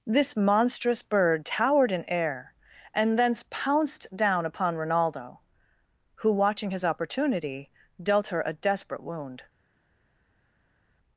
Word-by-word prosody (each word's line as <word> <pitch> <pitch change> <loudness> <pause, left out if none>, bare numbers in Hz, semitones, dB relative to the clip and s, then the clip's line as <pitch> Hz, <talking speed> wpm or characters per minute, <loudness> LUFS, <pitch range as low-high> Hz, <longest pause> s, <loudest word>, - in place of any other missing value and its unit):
This 285 +5 +4
monstrous 230 +3 +2
bird 170 -7 +2
towered 260 +1 +3
in 180 -3 -4
air, 165 -7 -3 0.4
and 225 +2 +1
thence 240 -1 +2
pounced 300 +2 +1
down 190 -6 +2
upon 175 +1 -2
Rinaldo, 165 0 -2 0.7
who, 220 - +1
watching 205 0 0
his 185 -1 -1
opportunity, 165 - -3 0.3
dealt 205 +2 +2
her 170 -4 -2
a 160 - -3
desperate 200 +4 -3
wound. 140 -6 -11
200 Hz, 115 wpm, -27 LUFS, 165-230 Hz, 0.7 s, This